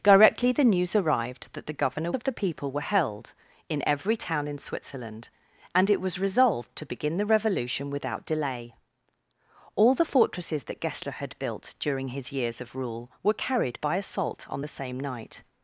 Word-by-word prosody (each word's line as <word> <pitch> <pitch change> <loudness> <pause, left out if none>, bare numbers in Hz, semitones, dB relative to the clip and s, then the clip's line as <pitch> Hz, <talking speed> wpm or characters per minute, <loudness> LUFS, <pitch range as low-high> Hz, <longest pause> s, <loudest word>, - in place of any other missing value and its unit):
Directly 215 +5 +8
the 285 +3 +2
news 180 -5 +4
arrived 125 - 0
that - - -10
the 150 -1 -6
Governor 155 +7 -1
of 245 - -8
the 270 - 0
people 165 - -3
were 145 0 -3
held 140 - 0 0.4
in 150 -2 -1
every 150 +10 +2
town 150 -8 -2
in 145 0 -5
Switzerland, 115 -5 -6 0.5
and 190 +3 +5
it - - +3
was 185 0 -2
resolved 195 - +3
to - - -2
begin 150 +8 -3
the 205 - +1
revolution 190 - +1
without 140 - -4
delay. 130 -7 -3 1.0
All 230 +6 +7
the 335 +3 +1
fortresses 170 - +2
that - - -9
Gessler - - -1
had - - -8
built - - -6
during 135 -2 -2
his 130 +1 -5
years 120 -4 -1
of 125 0 -10
rule 120 -1 -6
were 210 +1 +1
carried 235 - 0
by 150 +3 0
assault 195 -1 -1
on 140 - -4
the 150 - -4
same 130 -3 -2
night. 130 -4 -6
150 Hz, 180 wpm, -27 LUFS, 130-200 Hz, 1.0 s, Directly